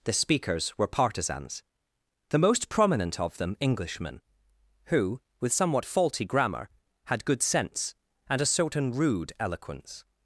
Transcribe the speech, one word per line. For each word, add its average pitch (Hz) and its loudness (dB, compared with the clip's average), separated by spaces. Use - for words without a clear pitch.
The 110 -2
speakers - 0
were 104 2
partisans, 85 -2
the 151 2
most 208 2
prominent 143 2
of 85 -2
them 92 -2
Englishmen 95 -2
who, 117 0
with 123 0
somewhat 160 2
faulty 165 0
grammar, 107 0
had 120 -2
good 139 2
sense - -2
and 135 0
a 147 0
certain 147 0
rude 120 0
eloquence. - -6